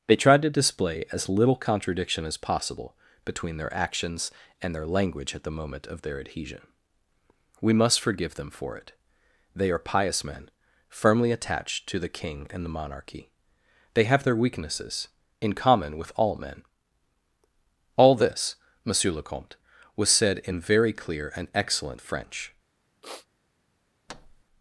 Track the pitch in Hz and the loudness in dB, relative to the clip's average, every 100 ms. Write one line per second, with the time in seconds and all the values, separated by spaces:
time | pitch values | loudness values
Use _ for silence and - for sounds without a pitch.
0 | - 110 139 143 151 143 135 - 90 80 | 4 6 8 8 6 0 0 0 -4 -2
1 | - 90 - 98 120 127 - 104 - 90 | -6 -6 0 4 4 4 0 -2 -2 -4
2 | 87 - 80 - - 85 - 69 64 _ | -4 -4 -6 -8 -4 -4 -4 -10 -14 _
3 | _ _ - - 87 80 78 92 87 - | _ _ -10 -8 -8 -6 -6 -4 -4 -4
4 | 87 85 - - - _ 92 78 78 92 | -6 -6 -8 -10 -20 _ -6 -6 -2 0
5 | 95 76 67 76 - 78 78 69 - 80 | 0 -4 -10 -8 -8 -8 -8 -10 -12 -10
6 | 76 69 - - 69 - - _ _ _ | -8 -8 -10 -10 -10 -14 -20 _ _ _
7 | _ _ _ _ _ _ 110 110 117 - | _ _ _ _ _ _ 2 4 4 4
8 | - 101 82 - 71 - 67 - - _ | 0 -2 -6 -6 -14 -10 -10 -10 -18 _
9 | _ _ _ _ _ 87 95 85 - 98 | _ _ _ _ _ -2 0 0 0 0
10 | 98 - 71 69 - _ _ _ _ - | 0 -2 -6 -14 -18 _ _ _ _ 2
11 | 110 113 120 117 - 80 - - - 95 | 4 4 2 -2 -2 -4 -4 -10 -6 -6
12 | 85 - 85 73 73 95 85 80 76 69 | -6 -8 -10 -10 -10 -8 -6 -6 -8 -12
13 | - 73 - _ _ _ _ _ _ - | -14 -18 -18 _ _ _ _ _ _ 0
14 | 110 135 135 113 123 - 76 - - - | 4 4 2 2 0 -2 -8 -8 -8 -10
15 | - _ _ _ 110 98 131 117 76 76 | -10 _ _ _ -4 2 4 4 4 -8
16 | - - 110 85 69 - _ _ _ _ | -8 -2 -2 -2 -10 -14 _ _ _ _
17 | _ _ _ _ _ _ _ _ _ - | _ _ _ _ _ _ _ _ _ 8
18 | 131 127 127 - - - _ _ - 98 | 8 8 2 2 -6 -8 _ _ -2 0
19 | 101 78 - 69 69 - _ _ - - | 0 -2 -8 -12 -12 -20 _ _ -12 -2
20 | 104 - 107 95 - 90 82 107 113 107 | 4 6 4 2 -4 -6 2 4 4 -2
21 | - 78 73 - 87 101 101 - 73 60 | -8 -8 -8 -10 -2 -2 0 -4 -4 -12
22 | - 73 - - - _ _ _ _ _ | -8 -8 -6 -12 -14 _ _ _ _ _
23 | - - _ _ _ _ _ _ _ _ | -18 -18 _ _ _ _ _ _ _ _
24 | _ - - - _ _ | _ -18 -18 -20 _ _